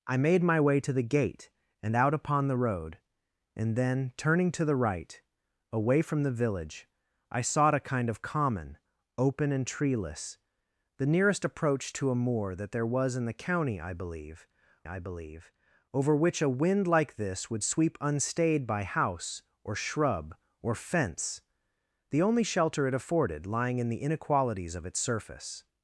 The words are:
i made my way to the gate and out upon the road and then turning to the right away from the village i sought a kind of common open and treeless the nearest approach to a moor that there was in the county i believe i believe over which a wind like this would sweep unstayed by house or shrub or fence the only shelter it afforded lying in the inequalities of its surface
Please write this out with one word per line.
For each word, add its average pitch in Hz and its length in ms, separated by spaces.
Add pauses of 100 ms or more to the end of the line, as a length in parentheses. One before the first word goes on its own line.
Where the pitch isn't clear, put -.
i 127 100
made 165 240
my 165 180
way 143 220
to 139 120
the 127 100
gate 120 480 (320)
and 107 120
out 135 180
upon 143 340
the 131 100
road 92 400 (580)
and 110 200
then 127 420
turning 175 360
to 165 120
the 147 100
right 107 460 (500)
away 117 300
from 151 220
the 139 80
village 107 560 (440)
i 120 100
sought 151 340
a - 140
kind 123 200
of 107 120
common 98 560 (400)
open 139 340
and 131 140
treeless 117 720 (600)
the 135 80
nearest 180 400
approach 139 480
to 139 160
a 123 60
moor 120 400
that 98 160
there 117 140
was 127 300
in 123 100
the 113 80
county 151 460
i 87 140
believe 82 540 (380)
i 92 140
believe 85 520 (400)
over 139 240
which 165 260
a 143 60
wind 175 380
like 160 300
this 95 340
would 110 120
sweep - 380
unstayed 147 680
by 104 180
house 104 580 (200)
or 104 120
shrub 101 600 (280)
or 117 120
fence - 680 (680)
the 147 120
only 226 220
shelter 160 420
it 131 80
afforded 101 520
lying 123 320
in 120 100
the 117 140
inequalities 127 720
of 85 120
its - 140
surface - 640 (180)